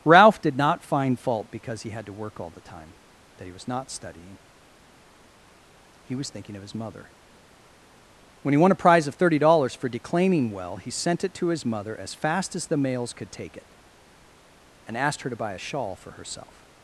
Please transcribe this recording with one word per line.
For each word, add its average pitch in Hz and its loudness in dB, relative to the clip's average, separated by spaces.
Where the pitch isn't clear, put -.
Ralph 185 10
did 139 0
not 147 0
find 135 0
fault 113 -4
because 113 -10
he 110 -10
had 104 -12
to 101 -14
work 107 -12
all 87 -10
the 87 -20
time 80 -18
that 101 -16
he 90 -14
was 90 -16
not 127 -8
studying; 87 -16
he 127 -8
was 135 -8
thinking 104 -14
of 98 -14
his 104 -16
mother. 110 -10
When 143 0
he 143 6
won 185 6
a - 4
prize 170 6
of 139 -6
thirty 165 2
dollars 151 4
for 135 -6
declaiming 156 0
well, 95 -8
he 123 -12
sent 175 -2
it 185 -6
to 180 -2
his 165 -2
mother 107 -6
as 95 -12
fast 175 -2
as 170 -8
the 156 -2
mails 127 -2
could - -14
take - -14
it - -20
and 113 -8
asked 143 -2
her 139 -6
to 120 -6
buy 107 -6
a 90 -12
shawl 110 -8
for - -18
herself. - -18